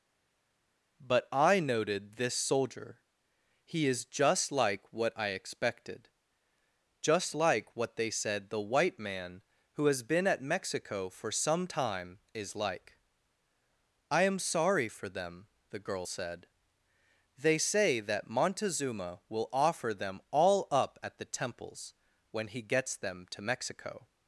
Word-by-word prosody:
"But - - +2
I 160 +9 +7
noted 105 - -1
this 125 +1 -1
soldier. 135 -1 -1 0.6
He 160 -3 -1
is 125 -2 +1
just 145 +6 +3
like 100 -8 +1
what 115 0 -1
I 105 -2 -1
expected 95 0 -5 0.9
just 160 0 +3
like 155 -10 +2
what 115 -1 -4
they 115 -1 0
said 105 -2 -2
the 110 -1 -3
white 135 - +2
man, 95 -3 -8 0.3
who 150 - -1
has 140 -3 +4
been 170 - +1
at 160 - +3
Mexico 135 - -3
for 110 - -8
some 155 - +2
time, 90 - -3 0.2
is 105 -4 -7
like." - - -5 1.1
"I 170 - +5
am 195 -1 +2
sorry 175 - +3
for 100 - -10
them," 90 +1 -10 0.2
the - - -9
girl 95 -2 -6
said. 85 0 -7 0.9
"They 155 +3 +4
say 205 - +4
that 110 +1 -3
Montezuma 135 - -1
will 110 0 -4
offer 150 -2 +2
them 95 -1 -7
all 185 +6 +6
up - - +2
at - - -9
the - - -9
temples, - - -7 0.4
when 110 0 -4
he 125 +4 -8
gets 130 +5 0
them 90 0 -8
to - - -9
Mexico." - - -5
115 Hz, 140 wpm, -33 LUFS, 100-155 Hz, 1.1 s, I